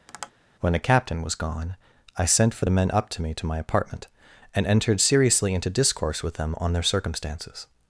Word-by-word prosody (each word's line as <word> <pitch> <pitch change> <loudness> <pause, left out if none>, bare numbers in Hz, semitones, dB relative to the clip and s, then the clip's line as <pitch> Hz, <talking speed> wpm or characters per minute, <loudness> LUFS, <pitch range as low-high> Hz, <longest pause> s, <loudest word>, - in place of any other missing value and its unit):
When 90 - 0
the 85 - +1
captain 125 -11 +1
was 80 +1 -4
gone 80 +3 -7 0.4
I 90 - -1
sent 110 +7 +5
for 115 - -5
the 90 - 0
men 95 0 +2
up 105 +1 0
to - - -7
me 80 -1 -6
to 85 - -8
my 80 0 -4
apartment, 80 - -4 0.5
and 100 -2 0
entered 105 0 +2
seriously 120 -8 +5
into 90 0 -3
discourse 95 - 0
with 85 -1 -6
them 80 0 -5
on 85 0 -3
their 85 0 -1
circumstances. 80 -1 -4
90 Hz, 200 wpm, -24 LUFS, 80-105 Hz, 0.5 s, sent